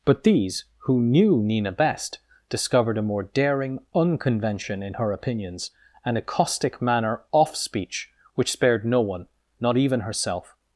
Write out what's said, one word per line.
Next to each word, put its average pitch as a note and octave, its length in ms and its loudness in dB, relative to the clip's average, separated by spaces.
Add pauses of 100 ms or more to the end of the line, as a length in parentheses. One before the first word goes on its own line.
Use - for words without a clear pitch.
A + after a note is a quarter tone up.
But C3+ 180 4
these A#2 420 2 (200)
who B2+ 160 2
knew C#3+ 420 4
Nina G#2+ 280 0
best - 480 -2 (300)
discovered A#2 480 0
a A2 40 -2
more G#2 220 -2
daring C3+ 560 -2 (140)
unconvention A2 880 0
in G2 140 -8
her G#2+ 160 -2
opinions F#2+ 600 -6 (340)
and A#2 120 -2
a C3 40 -2
caustic - 600 -2
manner A#2 500 0
off D#3 240 2
speech - 560 -8 (240)
which - 160 0
spared A#2+ 340 2
no A#2+ 160 2
one, F#2+ 260 -4 (320)
not A#2+ 180 2
even C3 240 2
herself. F#2+ 540 -6 (200)